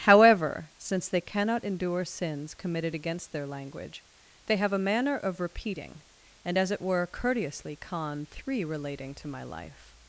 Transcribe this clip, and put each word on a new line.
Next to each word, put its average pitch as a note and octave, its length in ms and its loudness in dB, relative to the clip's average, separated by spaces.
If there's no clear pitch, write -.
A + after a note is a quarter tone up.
However, G3+ 720 8
since - 280 -2
they F3+ 140 2
cannot G#3 420 -2
endure F3+ 420 -2
sins D3+ 500 -6
committed E3 400 -4
against E3 380 -6
their C#3+ 120 -4
language, C#3 580 -10
they G#3+ 100 4
have G3 160 2
a G3 60 0
manner A#3 360 2
of F#3 240 -4
repeating, F3 640 -6
and, F3+ 140 0
as F#3 160 2
it - 80 -2
were, F3+ 260 0
courteously F3 680 -4
con D3+ 540 -6
three C4 340 -4
RELATING C#3+ 500 -6
TO - 140 -12
MY C3 160 -10
LIFE. G#2 520 -14